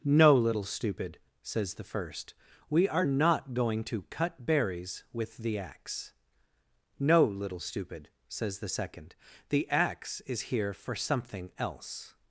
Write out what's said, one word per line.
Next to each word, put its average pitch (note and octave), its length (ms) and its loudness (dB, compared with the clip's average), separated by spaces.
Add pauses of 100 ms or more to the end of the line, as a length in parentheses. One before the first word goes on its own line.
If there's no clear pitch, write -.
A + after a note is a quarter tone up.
"No, D3 320 8
Little A2+ 280 2
Stupid," F#2+ 560 -4 (240)
says G#2 320 -4
the G#2+ 80 -12
first, - 500 -8 (360)
"we F3 180 4
are F3 180 2
not C#3 480 2
going A2+ 320 2
to G#2 180 -4
cut - 420 -6
berries G2 580 -2 (100)
with A2+ 240 -6
the A2 200 -2
axe." - 560 -10 (880)
"No, D#3 240 6
Little G2 360 -2
Stupid," F2 500 -8 (180)
says G#2 320 -6
the G2 100 -6
second; - 460 -6 (340)
"the C#3+ 200 2
axe D3 560 -2
is B2 180 -4
here G2+ 300 -2
for A2+ 220 -6
something G#2+ 640 -4
else." - 580 -8 (160)